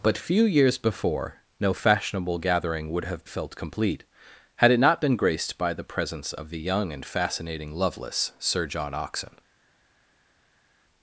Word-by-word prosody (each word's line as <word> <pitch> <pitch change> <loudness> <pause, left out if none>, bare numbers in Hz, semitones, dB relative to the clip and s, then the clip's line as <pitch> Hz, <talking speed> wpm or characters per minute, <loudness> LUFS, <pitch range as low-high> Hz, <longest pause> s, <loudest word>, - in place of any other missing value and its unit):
But 110 -1 +3
few 205 +7 +3
years 140 - +5
before 115 -5 -2 0.2
no 100 -1 +2
fashionable 95 -5 +2
gathering 80 -3 0
would 85 +1 -3
have 85 -2 -6
felt 80 - -7
complete - - -3 0.5
had 120 0 +8
it 120 - +5
not 160 +5 +6
been 140 -5 +3
graced - - 0
by - - 0
the - - -9
presence - - -4
of 80 -1 -11
the 85 - -7
young 95 +2 -1
and 65 -3 -10
fascinating 80 -2 -3
Lovelace, 90 +3 -1
Sir - - +1
John 75 -2 -5
Oxon. - - -6
90 Hz, 150 wpm, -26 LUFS, 80-120 Hz, 0.5 s, had